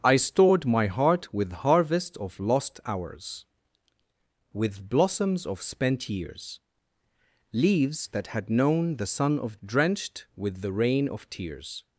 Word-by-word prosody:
I 125 +1 +7
stored 185 +5 +6
my 115 -3 +3
heart 145 - +1
with 100 -3 -3
harvest 170 - +2
of 95 -3 -10
lost 125 +7 0
hours 90 -7 -7 1.1
With 100 -2 -5
blossoms 185 - +2
of 95 -2 -7
spent 130 -2 -1
years; 90 -7 -8 0.9
Leaves 155 - +2
that 100 -2 -7
had 110 -3 -5
known 155 +7 +2
the 100 - -4
sun 140 +8 +1
of 110 -5 -8
Drenched 150 - -1
with 95 -1 -6
the 100 -2 -4
rain 125 +7 +1
of - - -11
tears. - - -10
130 Hz, 135 wpm, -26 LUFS, 100-160 Hz, 1.1 s, I